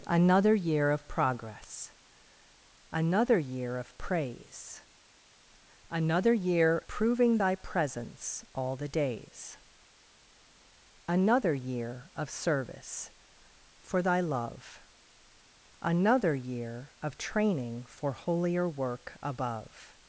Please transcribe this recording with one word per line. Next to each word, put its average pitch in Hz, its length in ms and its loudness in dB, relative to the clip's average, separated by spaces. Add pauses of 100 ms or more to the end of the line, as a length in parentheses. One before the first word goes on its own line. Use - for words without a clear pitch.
Another 185 480 6
year 156 340 2
of 147 180 0
progress, 120 840 -4 (1000)
Another 180 460 4
year 127 380 -4
of - 200 -10
praise; - 840 -6 (1080)
Another 165 440 2
year 170 540 2
proving 233 520 2
Thy 190 180 2
presence - 960 -6
'all 131 220 -2
the 143 120 -6
days.' - 720 -4 (1500)
Another 190 480 4
year 123 640 -6
of 151 140 -6
service, - 800 -4 (720)
For 185 180 0
Thy 180 180 2
love; 123 640 -4 (1000)
Another 180 540 2
year 123 560 -6 (120)
of - 160 -6
training 127 680 -2
For - 260 -6
holier 175 540 0
work 135 540 -6
above. 123 720 -6 (140)